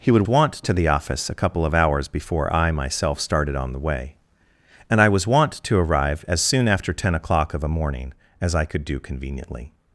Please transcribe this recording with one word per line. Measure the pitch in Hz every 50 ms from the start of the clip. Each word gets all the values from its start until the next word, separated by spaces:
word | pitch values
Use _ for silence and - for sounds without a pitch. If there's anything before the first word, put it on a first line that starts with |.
He | - 135
would | 117 110 98
wont | 92 120 143 156 139 - - -
to | - 95
the | 90 85 78
office | 73 73 - - 67 71 - -
a | -
couple | - - 90 - 85 80
of | 76 78
hours | 82 82 78 73 71 71 -
before | - 76 - - 87 80 71 50 -
I | 82 82 82 80
myself | 73 67 67 - - - 76 71 -
started | - - 87 78 76 73 69
on | 67 65 64
the | 64 67
way, | 73 80 73 62 65 69 - _ _ _ _ _ _ _ _ _ _ _ _ _ - _
and | 113 107
I | 107
was | 107 98 98 90
wont | 110 123 147 156 117 - - -
to | - 117 92
arrive | 85 78 82 69 71 71 76 78 -
as | - 90 85
soon | - - - 131 123
after | 110 101 90 - -
ten | 87 - - 95 85
o'clock | 78 - - 92 80 76 - -
of | 73 73
a | 76
morning | 80 82 78 73 69 62 64 64 - _ _ _ _ _
as | - 90 82
I | 82 80
could | - - 85 73
do | - 71 65
conveniently. | - - 69 65 67 67 69 65 - - - 60 64 71 _ _ _ _